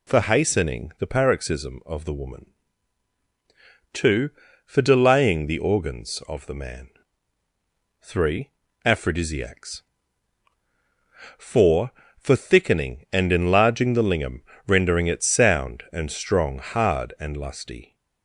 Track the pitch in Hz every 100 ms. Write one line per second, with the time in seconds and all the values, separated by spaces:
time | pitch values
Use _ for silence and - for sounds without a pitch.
0 | - 127 107 117 156 113 82 62 85 _
1 | - - 104 95 - 76 71 64 - 78
2 | 78 71 65 60 - _ _ _ _ _
3 | _ _ _ _ _ _ - _ _ -
4 | 127 104 143 _ _ _ _ - 131 127
5 | 127 135 127 80 76 80 82 104 82 60
6 | 55 - - 76 - 69 65 60 - _
7 | _ _ _ _ _ _ _ _ _ _
8 | - 101 78 90 143 _ _ _ 117 113
9 | - 82 82 76 58 - - - _ _
10 | _ _ _ _ _ _ _ _ _ _
11 | _ _ - - - 127 90 80 120 _
12 | _ _ - 131 - 185 - 87 67 62
13 | _ 95 92 87 87 95 113 117 123 120
14 | 107 85 67 64 _ - - 95 90 85
15 | 85 - - - 113 80 64 60 - 82
16 | 78 - - 95 76 67 - 113 110 69
17 | 60 - 76 73 69 - - 60 - _
18 | _ _